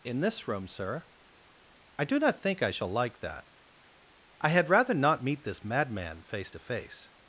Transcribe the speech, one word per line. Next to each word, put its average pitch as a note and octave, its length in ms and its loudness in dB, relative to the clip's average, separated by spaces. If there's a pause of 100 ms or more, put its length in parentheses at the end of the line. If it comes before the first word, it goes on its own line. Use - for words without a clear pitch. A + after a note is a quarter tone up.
"In B2 180 -2
this G#3+ 260 -2
room, G2 200 -4
sir? G2+ 380 -6 (920)
I D3 60 2
do C4+ 140 0
not C#4+ 220 2
think G3 200 0
I G#2 100 4
shall G2 180 -4
like A#2 300 0
that. D2 280 -10 (920)
I D3+ 100 2
had E3 200 4
rather A#3+ 240 6
not C#3+ 300 4
meet C#3+ 200 -2
this G2 200 -6
madman G#2 600 -2
face G2 260 -6
to E2+ 100 -14
face." - 520 -8 (160)